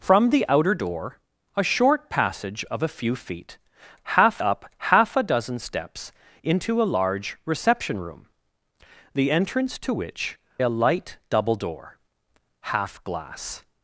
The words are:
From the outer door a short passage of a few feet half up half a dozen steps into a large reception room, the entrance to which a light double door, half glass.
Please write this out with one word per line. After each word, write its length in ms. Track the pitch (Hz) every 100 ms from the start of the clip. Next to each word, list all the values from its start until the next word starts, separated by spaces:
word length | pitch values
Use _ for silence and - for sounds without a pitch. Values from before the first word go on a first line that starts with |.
From 300 | - 196 233
the 140 | 277 -
outer 240 | 143 165
door 460 | - 92 85 104 - _ _ _
a 60 | -
short 480 | 190 - 254 294 _
passage 560 | - 104 - 98 107 -
of 100 | 113
a 60 | 156
few 280 | - 117
feet 440 | 123 - 85 - - _ _ - -
half 400 | - - 220 -
up 260 | 104 98 - _
half 400 | - 190 226 -
a 40 |
dozen 380 | 214 123 117 123
steps 540 | - 82 82 - - _ _ _
into 360 | - 170 - 226
a 40 |
large 520 | 214 98 95 98 101 -
reception 540 | - 156 - 233 - 107
room, 280 | 85 - - _ _ _ _ _ - - _
the 180 | 143 135
entrance 440 | 156 190 - - -
to 140 | -
which 460 | 170 85 - - - _ -
a 100 | 123
light 500 | 113 117 175 - - _
double 260 | 110 107 110
door, 420 | 92 78 - - _ _ _ _ _ _
half 420 | - 107 98 - -
glass. 580 | 87 69 - - - _ _